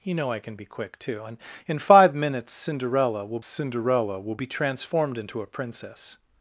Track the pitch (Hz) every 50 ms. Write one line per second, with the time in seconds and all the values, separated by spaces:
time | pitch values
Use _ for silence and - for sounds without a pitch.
0 | _ 190 180 165 147 127 117 107 - 117 107 101 104 - - - 110 98 - _
1 | - - 117 107 110 110 117 - - - - - - - 156 147 - - 202 196
2 | 190 175 143 147 147 147 135 123 113 - - - - 165 151 135 127 120 127 135
3 | 135 123 107 104 101 104 113 117 110 - - - 147 135 120 120 113 127 127 123
4 | 113 101 98 95 98 107 110 107 131 127 - - 156 139 131 127 - - - 165
5 | 151 143 127 117 104 101 - 117 101 - - - 131 117 113 - - 101 107 -
6 | - - - _ _ _ _ _